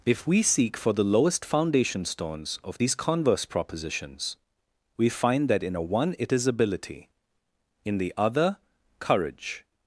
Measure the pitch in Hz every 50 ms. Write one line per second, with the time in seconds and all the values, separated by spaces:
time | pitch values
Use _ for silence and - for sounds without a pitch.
0 | _ 120 120 - - 156 180 214 214 - - - 123 110 - - - 113 104 104
1 | 101 101 101 110 139 175 175 - - - - 151 160 170 147 131 120 - - 95
2 | 90 - - - 87 80 78 78 78 - - - - 95 - - 117 123 - -
3 | - 160 165 170 156 131 101 - - _ - 92 80 - - 80 78 78 - -
4 | 76 71 67 67 - - - _ _ _ _ _ _ _ _ _ _ _ _ -
5 | 113 117 - - - 120 123 143 147 127 107 95 85 92 90 87 85 85 95 113
6 | 143 185 175 - 117 - 131 127 120 131 120 113 117 104 92 80 - - 78 -
7 | - _ _ _ _ _ _ _ _ _ _ _ _ _ _ _ _ 107 104 98
8 | 92 87 - - 104 110 120 147 160 185 196 _ _ _ _ _ _ _ _ _
9 | - - 135 101 82 73 65 - - - - - _ _ _ _ _